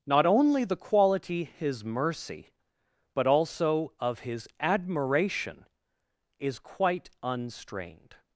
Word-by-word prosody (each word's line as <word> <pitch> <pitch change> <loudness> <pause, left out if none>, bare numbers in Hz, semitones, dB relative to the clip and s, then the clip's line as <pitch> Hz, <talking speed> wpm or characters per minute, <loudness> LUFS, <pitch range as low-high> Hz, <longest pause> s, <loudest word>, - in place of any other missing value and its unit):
Not 145 +1 +5
only 270 +8 +6
the 195 -5 -1
quality 195 -4 +3
his 140 -6 -5
mercy, 130 +9 -4 0.6
but 130 0 +1
also 155 +1 +2
of 120 -2 -2
his 115 -2 -8
admiration, 175 -1 0 0.7
is 135 -3 -4
quite 180 +3 -2
unstrained. 120 -1 -8
155 Hz, 100 wpm, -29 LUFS, 130-185 Hz, 0.7 s, only